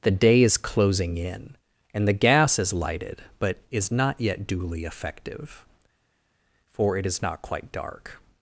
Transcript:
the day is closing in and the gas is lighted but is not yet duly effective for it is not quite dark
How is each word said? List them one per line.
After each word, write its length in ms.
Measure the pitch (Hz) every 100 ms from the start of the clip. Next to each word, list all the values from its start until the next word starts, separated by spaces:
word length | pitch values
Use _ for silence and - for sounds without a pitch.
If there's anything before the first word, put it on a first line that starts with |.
the 80 | 110
day 300 | 95 113 123
is 160 | 120 -
closing 600 | - - 101 95 85 85
in 340 | 90 85 - - _ _ _
and 140 | 107 104
the 60 |
gas 440 | 101 120 147 151 -
is 160 | 92
lighted 500 | 90 78 82 - - - _
but 200 | 101 90 _
is 220 | 110 95
not 280 | 120 135 -
yet 280 | 110 90 104
duly 380 | 92 87 82
effective 800 | 82 - 82 - - 101 156 - _ _ _ _ _ _ _ _ _ _ _
for 240 | - 101 95
it 100 | 95
is 160 | -
not 180 | 90 82
quite 320 | - 78 -
dark 460 | 87 - - - - _ _